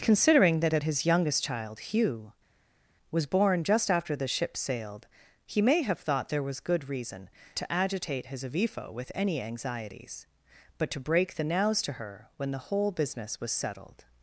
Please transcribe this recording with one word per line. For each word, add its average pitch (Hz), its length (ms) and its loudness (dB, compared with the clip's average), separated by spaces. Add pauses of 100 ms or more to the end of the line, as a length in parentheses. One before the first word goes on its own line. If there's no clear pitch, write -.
Considering 202 600 6
that 156 120 4
that 151 120 2
his 151 220 -2
youngest 165 360 4
child, 110 380 -6
Hugh, 120 540 -2 (760)
was 160 160 0
born 190 380 4
just 214 260 2
after 170 280 0
the 131 100 -2
ship - 300 -2
sailed 110 500 -6 (420)
he 208 120 2
may 277 200 6
have 208 180 0
thought 135 280 0
there 147 160 -2
was 135 160 -4
good 156 300 -2
reason 117 400 -8 (280)
to - 120 -6
agitate 180 580 -2
his 131 180 -8
Avifo 127 440 -2
with 113 240 -8
any 185 280 0
anxieties, 117 840 -8 (520)
but 151 140 -2
to - 80 -6
break 165 360 2
the - 80 -2
nows 196 380 0
to 139 120 -6
her 104 440 -12
when 139 140 -2
the 135 180 -8
whole 202 220 0
business 135 500 -4
was 117 100 -4
settled. - 540 -8 (180)